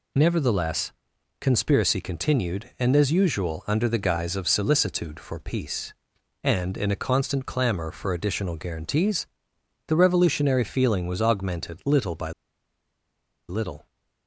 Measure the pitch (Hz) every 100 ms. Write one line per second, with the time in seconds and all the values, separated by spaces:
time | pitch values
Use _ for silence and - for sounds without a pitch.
0 | _ 135 160 170 131 98 82 - - _
1 | _ _ _ _ 139 120 - 135 101 98
2 | - 85 - 143 87 95 - _ 123 143
3 | 135 170 190 107 90 80 - 107 117 110
4 | 92 85 85 95 90 - 101 147 95 -
5 | 82 78 - 85 - - 73 - - -
6 | _ _ _ _ - 98 90 104 104 101
7 | - 131 139 139 - - 123 95 80 -
8 | 101 87 104 - 95 82 90 82 82 147
9 | 202 202 - _ _ _ _ _ - 160
10 | 180 175 175 - 147 131 117 131 127 98
11 | 87 92 113 101 95 87 - 82 139 147
12 | 101 80 80 85 _ _ _ _ _ _
13 | _ _ _ _ - 98 95 73 _ _
14 | _ _